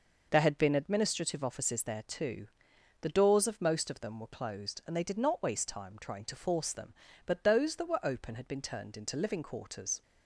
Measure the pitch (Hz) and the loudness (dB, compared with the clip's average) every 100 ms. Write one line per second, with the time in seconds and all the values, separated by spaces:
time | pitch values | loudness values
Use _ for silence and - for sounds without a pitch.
0 | _ _ _ 151 156 147 147 143 147 208 | _ _ _ 6 6 4 4 4 2 2
1 | 208 - 165 185 131 - - 117 - 107 | 2 0 -4 -2 -4 -2 -4 -2 -4 -6
2 | - - 143 101 101 _ _ _ _ _ | -8 -4 -4 -4 -12 _ _ _ _ _
3 | 156 190 202 208 214 208 170 160 - 143 | 0 6 8 8 4 0 0 2 -2 -6
4 | 110 110 110 - 117 101 101 - - 170 | -8 -10 -12 -6 -6 -6 -8 -10 -6 -4
5 | 170 202 277 349 165 104 - 104 95 107 | -2 0 0 2 -2 -2 -6 -8 -12 -12
6 | - 101 110 - - 170 - - - - | -10 -8 -10 -6 -2 0 -2 -8 -12 -18
7 | - - - 175 208 226 302 - 349 330 | -20 -16 -4 2 4 4 2 -4 -2 0
8 | 151 123 - 117 - 139 - 110 104 107 | 0 -4 -8 -10 -8 -8 -6 -8 -10 -10
9 | 107 135 208 185 143 113 107 - 98 - | -6 -4 -2 -4 -6 -10 -10 -10 -8 -8
10 | _ _ | _ _